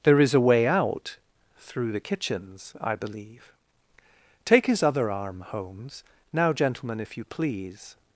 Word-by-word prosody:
There 145 -1 +8
is 145 -1 +5
a 140 - +7
way 120 -2 +6
out - - 0 0.4
through 120 -3 -5
the 105 - -4
kitchens, 95 - -6
I 110 -1 -2
believe. 105 +2 -13 0.9
Take 235 +2 +7
his 240 -6 +2
other 140 -8 +2
arm, 95 -2 -8
Holmes. 105 +5 -11 0.3
Now, 165 0 +3
gentlemen, 125 -5 -2
if 110 - -10
you 115 - -9
please." 105 - -7
115 Hz, 145 wpm, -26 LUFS, 105-145 Hz, 0.9 s, There